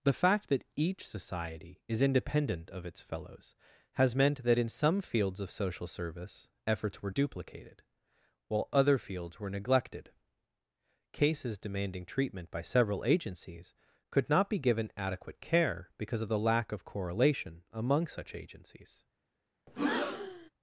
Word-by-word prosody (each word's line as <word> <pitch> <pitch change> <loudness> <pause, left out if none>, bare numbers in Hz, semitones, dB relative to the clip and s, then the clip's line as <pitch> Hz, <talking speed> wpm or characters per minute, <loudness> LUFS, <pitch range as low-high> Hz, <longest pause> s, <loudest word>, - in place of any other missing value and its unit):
The 140 0 +5
fact 195 +6 +3
that 135 -2 +2
each 175 +6 -1
society 85 -3 -8
is 115 +1 -1
independent 135 - +2
of 90 -2 -8
its 85 - -11
fellows - - -10 0.4
has 130 -1 +3
meant 135 -1 +4
that 120 0 +5
in 120 -1 +2
some 160 - +3
fields 100 - -1
of 95 - -5
social 95 -3 -3
service 85 0 -8 0.2
efforts 105 -2 -1
were 100 - -3
duplicated, 100 - -4 0.7
while 105 0 -1
other 140 0 +6
fields 90 -3 -8
were 100 -2 -5
neglected. 120 +6 0 1.0
Cases 145 -7 +1
demanding 100 -2 -5
treatment 95 -9 -3
by 85 - -4
several 105 +3 +2
agencies 95 - -1 0.4
could 140 -1 +2
not 195 +8 +4
be 210 - +1
given 115 -5 +2
adequate 95 -2 -6
care 165 -3 +2
because 110 +1 -3
of 110 - -4
the 110 -1 +2
lack 115 0 +2
of 105 -2 -6
correlation 95 - 0
among 135 +9 +2
such - - -10
agencies. - - -15
110 Hz, 140 wpm, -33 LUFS, 95-135 Hz, 1.0 s, other